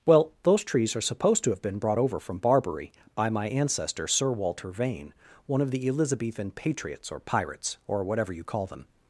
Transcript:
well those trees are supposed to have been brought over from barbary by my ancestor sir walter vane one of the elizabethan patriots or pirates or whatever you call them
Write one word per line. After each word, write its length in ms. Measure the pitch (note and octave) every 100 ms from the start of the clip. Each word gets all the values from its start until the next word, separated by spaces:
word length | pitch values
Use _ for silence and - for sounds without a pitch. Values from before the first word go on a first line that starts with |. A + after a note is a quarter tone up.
well 280 | - D#3 D#3 _
those 220 | E3+ G#3
trees 320 | - C3 A2+
are 60 | A2+
supposed 420 | - - G3 A3+
to 80 | C3
have 100 | G2
been 180 | G#2 G2
brought 220 | G#2+ G#2+
over 220 | C3 F2
from 180 | - F2+
barbary 540 | A#2+ C3+ G#2 D2+ D#2+ _ - -
by 140 | A2
my 180 | A2 G#2+
ancestor 600 | C3 C#3+ - D#2 - D#2+
sir 240 | - C3+
walter 380 | A#2 F#2 E2 F#2
vane 460 | F2+ B2+ E2+ D2 _ - - -
one 160 | C3+
of 80 | C#3
the 180 | B2+ B2+
elizabethan 640 | C#3 D3+ B2+ A2+ A2 G2+
patriots 580 | - D#3 D3 D#2 D2 -
or 80 | C#2+
pirates 600 | - A2+ D#2 D2 - - -
or 160 | G2+
whatever 300 | F#2+ A2 G2
you 100 | E2+
call 220 | E2 A2 F#2+
them 220 | C#2 C#2+ _